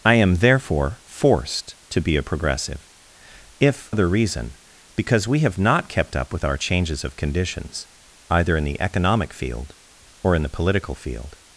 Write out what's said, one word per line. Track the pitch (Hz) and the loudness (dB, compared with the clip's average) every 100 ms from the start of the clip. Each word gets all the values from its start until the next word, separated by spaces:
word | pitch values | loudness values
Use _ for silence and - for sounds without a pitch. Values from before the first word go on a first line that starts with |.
I | 110 | 6
am, | 117 98 | 6 6
therefore, | 87 120 131 - 76 71 - | 6 4 4 0 -2 -2 -4
forced | - - 147 85 - - - - - | -16 0 4 4 0 -10 -12 -20 -4
to | - | -2
be | 85 | 0
a | 76 | 0
progressive, | 69 73 76 67 - 69 - - - - - - - - | -2 -4 -2 -2 -6 -10 -16 -20 -20 -20 -20 -20 -20 0
if | 143 - - | 0 0 -4
other | 107 87 | 0 2
reason, | 101 110 - 57 - - - - - | 2 0 -4 -10 -14 -20 -20 -8 -6
because | - 113 101 | 0 0 2
we | 147 | 0
have | 143 95 | 0 2
not | 101 156 - | 2 2 0
kept | - 82 78 | -4 -2 -4
up | - | -4
with | 85 | -4
our | 71 69 | -2 -2
changes | - 90 82 73 | 0 0 0 -4
of | 69 - | -8 -6
conditions, | 76 78 90 - - - - - - - - | -2 -2 -4 -6 -12 -14 -16 -20 -20 -20 -2
either | 85 85 80 | 0 2 0
in | |
the | 73 71 | 0 -2
economic | 90 98 90 113 90 | -2 0 2 2 -2
field | - 64 58 67 - - - - - | -6 -8 -8 -10 -16 -20 -20 -20 -2
or | 95 82 | 0 2
in | |
the | 73 | 0
political | - 85 98 - | -2 0 0 -4
field. | - 67 57 64 - - | -10 -8 -10 -12 -18 -20